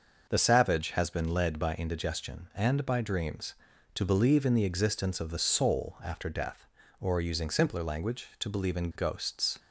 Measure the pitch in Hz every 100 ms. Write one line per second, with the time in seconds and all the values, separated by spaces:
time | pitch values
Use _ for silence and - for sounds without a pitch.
0 | _ _ _ 131 - 120 123 82 - -
1 | 87 85 82 87 87 78 82 80 82 80
2 | 82 78 - - 87 95 113 139 131 123
3 | 107 95 78 - - - - _ _ -
4 | 95 98 123 147 131 120 98 87 104 -
5 | 98 90 80 82 - - 127 69 - -
6 | 87 82 85 78 67 - - _ - _
7 | 95 87 85 80 80 - 160 87 80 76
8 | 101 120 - - 107 101 92 87 87 -
9 | 85 - - - - - _